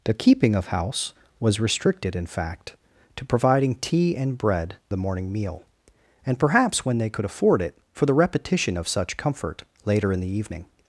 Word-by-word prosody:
The - - +2
keeping 255 - +5
of 95 -3 -2
house - - -3 0.3
was 110 -3 +2
restricted 110 - 0
in 90 -1 -4
fact 85 -1 -8 0.4
to 125 - -10
providing 130 +1 +3
tea 170 +5 +1
and 135 -1 -3
bread 100 -5 -1
the 100 - -3
morning 95 0 -4
meal, 95 -4 -5 0.6
and 130 -2 -1
perhaps 215 - +4
when 125 -2 0
they 110 -1 -1
could 110 0 -5
afford 100 - +3
it - - -6 0.2
for 145 - +1
the 135 - +4
repetition 165 - +2
of 85 - -5
such - - -2
comfort - - -4 0.2
later 105 -2 +2
in 90 - -1
the 90 - -5
evening. 95 -3 -6
110 Hz, 180 wpm, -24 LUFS, 95-135 Hz, 0.6 s, keeping